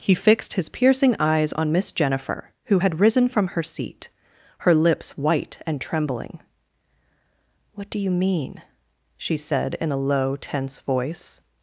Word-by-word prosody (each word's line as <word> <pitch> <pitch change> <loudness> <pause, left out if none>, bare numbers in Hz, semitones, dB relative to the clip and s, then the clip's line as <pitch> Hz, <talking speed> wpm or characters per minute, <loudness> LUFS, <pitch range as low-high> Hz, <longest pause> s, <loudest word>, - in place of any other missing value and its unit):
He 190 - +4
fixed 215 +4 +3
his 185 -6 -1
piercing 260 -1 +4
eyes 155 0 +2
on 155 0 -1
Miss 180 +5 0
Jennifer, 135 -3 -2 0.2
who 200 -6 +3
had 180 -2 0
risen 225 +4 +6
from 210 -7 0
her 170 -1 -2
seat, 165 0 -8 0.5
her 175 - +5
lips 160 +1 +2
white 150 +2 -1
and 150 -4 -3
trembling. 150 -5 -4 1.4
"What 200 -1 -10
do - - -3
you 195 -1 -1
mean?" 180 -4 -1 0.5
she 160 - -2
said 145 -3 -2
in 160 -2 -1
a 135 -1 -2
low, 135 0 0
tense 135 -1 -5
voice. 135 +5 -4
160 Hz, 155 wpm, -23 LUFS, 140-195 Hz, 1.4 s, risen